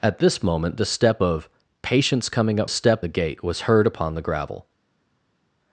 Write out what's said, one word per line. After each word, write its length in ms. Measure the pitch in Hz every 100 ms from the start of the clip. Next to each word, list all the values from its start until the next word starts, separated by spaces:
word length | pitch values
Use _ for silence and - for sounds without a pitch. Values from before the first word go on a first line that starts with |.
At 160 | 113 -
this 220 | 180 -
moment 360 | 95 82 85 -
the 80 |
step 380 | 101 - 117 107
of 280 | 90 80 - _ _ _
Patience 480 | - 127 135 131 -
coming 300 | - 110 107
up 120 | 101
step 380 | - 120 113
the 60 | 85
gate 360 | 85 80 -
was 180 | 87 82
heard 240 | - 110 101
upon 280 | - 80
the 80 | 80
gravel. 440 | 80 76 69 50 _ _ _ _ _ _ _ _ _ _ _